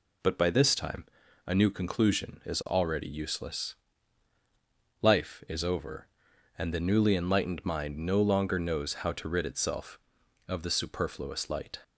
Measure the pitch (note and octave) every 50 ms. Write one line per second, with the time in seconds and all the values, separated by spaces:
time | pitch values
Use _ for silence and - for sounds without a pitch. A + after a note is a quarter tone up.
0 | _ _ _ _ - F#2+ - - F2 E2+ F2 B2 C#3+ - - - D#2+ D2+ - -
1 | - _ _ _ _ _ _ _ _ - F2+ F#2+ G#2 G#2 - - F#2 E2+ - -
2 | A2 G#2 F#2+ - - - - - - - E2+ - - - - F#2 F2 E2 D#2+ D2+
3 | - - C#2+ D2+ D2+ D2+ - - D2 D2 - - - - - _ _ _ _ _
4 | _ _ _ _ _ _ _ _ _ _ _ _ _ _ _ _ _ _ _ _
5 | - A2 G#2+ F2 E2 - - - - - E2 D#2+ E2+ F2+ F2+ E2+ - A#1+ G#1 G1+
6 | - _ _ _ _ _ _ _ _ _ _ - F#2+ E2+ D#2+ E2 E2+ F2+ G2+ A2
7 | G#2+ G#2+ G2 F2+ F2 F2+ F#2+ G2 - F#2 F2+ - - F#2 E2 D2+ D2 D2+ D2 D2+
8 | E2 F2+ F#2+ G#2 G#2 G2+ G2 G2 G2 F#2 F#2+ F2+ E2+ E2+ E2 D2+ D2 D2 - -
9 | - F2 E2+ - - D#2+ E2 F2+ D2+ C#2 C#2 - - E2+ - - - - - -
10 | _ _ _ _ _ _ _ _ _ - F#2 E2+ D#2+ F2 - - - - - -
11 | F2 D#2 - - C#2+ C#2 C#2+ - - - D2+ D2+ - - - - - _ _